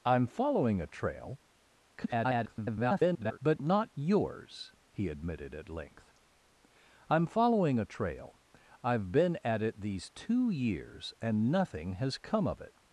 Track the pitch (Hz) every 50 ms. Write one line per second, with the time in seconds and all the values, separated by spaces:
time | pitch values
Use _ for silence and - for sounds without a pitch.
0 | _ 123 127 123 123 117 - - 254 294 277 208 143 117 104 92 78 - - -
1 | - 90 69 - - - 131 - _ _ _ _ _ _ _ _ _ _ _ -
2 | - - 120 117 113 127 123 120 113 - - - 107 120 110 107 113 - 202 180
3 | 165 180 175 - 101 - 139 - 131 151 156 - 139 156 190 208 220 - _ 143
4 | 143 165 208 185 110 67 - - - - - - - - _ _ _ _ _ -
5 | 101 87 76 73 78 87 82 73 73 - - 76 76 78 80 82 73 69 - -
6 | - _ _ _ _ _ _ _ _ _ _ _ _ _ _ _ _ - _ -
7 | - - 156 165 170 156 - 220 233 240 233 208 180 147 131 117 101 - - -
8 | 113 87 67 62 60 - - _ _ _ - - - - - - - 120 123 113
9 | 101 90 90 139 175 180 165 - - 120 113 107 107 113 - 104 98 104 98 92
10 | - - _ - - - 226 254 254 233 190 139 123 117 92 71 60 58 - -
11 | - - - _ - 113 110 107 110 120 156 196 185 - - 80 80 95 95 90
12 | 131 135 - - - - - 220 180 104 80 - - - _ _ _ _